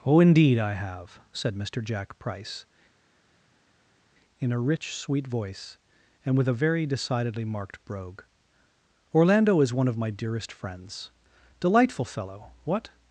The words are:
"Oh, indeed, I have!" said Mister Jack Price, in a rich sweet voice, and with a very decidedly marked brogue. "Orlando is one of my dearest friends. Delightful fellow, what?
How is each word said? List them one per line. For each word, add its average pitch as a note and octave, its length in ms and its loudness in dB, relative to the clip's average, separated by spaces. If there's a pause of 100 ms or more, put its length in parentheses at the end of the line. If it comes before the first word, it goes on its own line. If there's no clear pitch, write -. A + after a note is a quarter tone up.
"Oh, D3 140 6
indeed, D#3+ 380 8
I G#2 160 -2
have!" F#2 460 -10 (120)
said A2 240 -6
Mister G#2 240 -6
Jack G#2+ 380 -8
Price, - 480 -12 (1700)
in B2 120 -2
a A#2+ 80 -2
rich C#3 360 -2
sweet C#3 320 -4
voice, A2 500 -8 (480)
and C3 140 2
with C3 100 2
a B2 80 0
very D#3+ 300 0
decidedly A#2+ 580 -4
marked G#2+ 400 -8
brogue. F#2+ 380 -12 (880)
"Orlando F#3+ 480 6
is B2 120 4
one B2+ 160 2
of A2+ 100 -2
my A2+ 120 -2
dearest A2+ 420 -6
friends. - 580 -12 (480)
Delightful G#3 460 2
fellow, G2 480 -10 (100)
what? F#3 280 -4 (200)